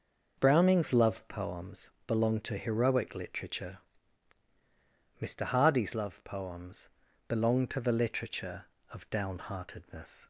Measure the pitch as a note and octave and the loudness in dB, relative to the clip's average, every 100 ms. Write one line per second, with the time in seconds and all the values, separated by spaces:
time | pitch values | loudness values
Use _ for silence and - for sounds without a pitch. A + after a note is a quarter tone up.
0 | _ _ _ _ C3+ D3+ F#3 F#3 D3+ A#2+ | _ _ _ _ 6 6 6 6 4 6
1 | A2+ G#2 _ - F#2+ F2+ F#2 G2 - _ | 6 2 _ -6 -4 -6 -10 -12 -18 _
2 | - A2 A2 A2 - G2+ - A2 B2+ B2+ | -2 2 2 2 -2 -4 -2 2 2 2
3 | F#2+ G2 F#2 - - - F#2 F#2+ _ _ | -2 -8 -8 -10 -8 -8 -10 -12 _ _
4 | _ _ _ _ _ _ _ _ _ _ | _ _ _ _ _ _ _ _ _ _
5 | _ _ A2+ - F#2 B2 D3 C#3 G2+ A2 | _ _ -8 -6 -2 4 4 4 0 -4
6 | G#2 - - G2 F#2 F2 F#2 - - _ | -4 -8 -10 -6 -6 -8 -10 -14 -16 _
7 | _ _ _ A2+ A2+ B2+ B2+ - A#2+ A#2 | _ _ _ 2 4 2 0 -2 0 2
8 | A#2 - A#2 - F#2 F#2 - _ _ - | 0 -2 -8 -8 -8 -10 -14 _ _ -14
9 | - G#2+ F#2+ F2+ - G2 F2+ F2 - E2 | -4 -4 -2 -6 -6 -8 -8 -14 -12 -14
10 | D2+ - | -14 -16